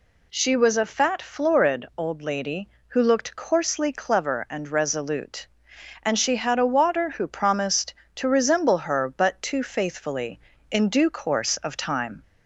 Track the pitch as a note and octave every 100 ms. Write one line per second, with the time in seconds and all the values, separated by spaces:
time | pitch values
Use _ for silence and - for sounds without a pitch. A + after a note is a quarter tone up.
0 | _ _ _ - B3+ C4 A#3 A3 G#3+ -
1 | D4 F#4 - - D4+ D#4 D#3 B2+ B2+ -
2 | E3 D#3 D3 C#3+ C#3 E3 G3+ _ _ B3
3 | A#3 A3+ - - - E4 D#4+ - D4+ -
4 | - G#3+ D3+ B2 - D3+ D3 D3+ D3+ D3+
5 | C#3+ D3 - - - _ _ - - -
6 | A3 A3 - A#3+ A#3 A#3+ B3 C4 E4 E4+
7 | E4+ - F3+ - G3+ G3+ G3 - - -
8 | _ - C4 C4+ B3 E4+ D4 F3+ D#3+ C#3
9 | C3 - F#3 - - C#4 B3 - F#3 -
10 | D#3 C3+ A#2+ - _ _ _ G#3+ G#3+ C4
11 | D#4+ - - C3 A2+ - D#3 - - C3+
12 | A#2+ - _ _